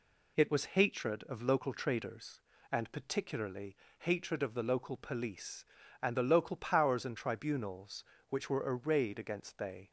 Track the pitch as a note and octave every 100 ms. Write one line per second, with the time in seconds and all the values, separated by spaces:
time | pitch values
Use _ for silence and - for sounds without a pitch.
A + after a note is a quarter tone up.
0 | _ _ _ - D3+ D3 - F#3+ G3+ -
1 | A#2 G#2+ - A2 A#2+ C3+ C#3 - - A#2+
2 | F#2+ - - - _ _ - B2 A2 C#3+
3 | - - - B2+ G#2 F#2+ G2+ - - _
4 | E3+ F3 - D3+ C3 A#2 A2+ B2+ - C3+
5 | - B2 A#2 F2+ - - - - - -
6 | C3 A#2+ B2 E3 D#3+ E3+ - E3+ D3 B2
7 | B2+ A2+ C3 A2+ D3+ C#3+ G#2 F#2 G2 -
8 | - - _ C3+ - C3+ C#3 C3 C3+ D#3
9 | A2+ G2+ F#2 G#2+ - - G2+ F#2+ F#2+